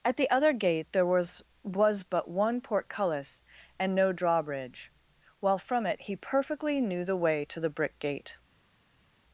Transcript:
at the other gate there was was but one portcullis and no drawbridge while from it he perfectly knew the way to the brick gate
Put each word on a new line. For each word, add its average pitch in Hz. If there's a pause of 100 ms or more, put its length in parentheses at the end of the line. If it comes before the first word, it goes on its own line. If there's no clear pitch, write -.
at 247
the 294
other 294
gate 175
there 185
was 180 (160)
was 202
but 180
one 214
portcullis 180 (340)
and 190
no 190
drawbridge 156 (480)
while 196
from 240
it 175
he 202
perfectly 277
knew 180
the 190
way 156
to -
the 160
brick 147
gate - (960)